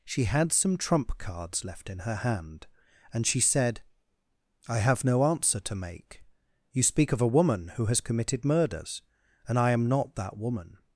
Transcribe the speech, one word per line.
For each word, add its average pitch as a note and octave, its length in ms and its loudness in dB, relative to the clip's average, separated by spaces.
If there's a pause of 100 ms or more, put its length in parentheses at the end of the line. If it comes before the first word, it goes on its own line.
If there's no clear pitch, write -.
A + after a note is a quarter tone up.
She - 220 -2
had D3+ 260 2
some F#3+ 260 2
trump - 400 0
cards F2 460 -6
left - 260 -12
in F#2 100 -8
her G#2+ 160 -4
hand; F2+ 520 -4 (460)
and A#2 120 0
she - 140 0
said: A#2+ 420 2 (840)
"I A#2 120 -2
have A#2+ 240 2
no B2+ 200 4
answer D3+ 360 2
to - 160 -8
make. F2+ 480 -12 (480)
You B2+ 120 0
speak - 280 2
of A#2 100 0
a B2 60 4
woman A#2 420 2
who A2+ 180 -2
has A#2 140 2
committed A#2 440 -2
murders; C#3 560 0 (460)
and A#2 120 0
I A#2+ 120 4
am A#2+ 160 2
not C3 280 0
that G2 220 -8
woman. G#2+ 400 -8 (180)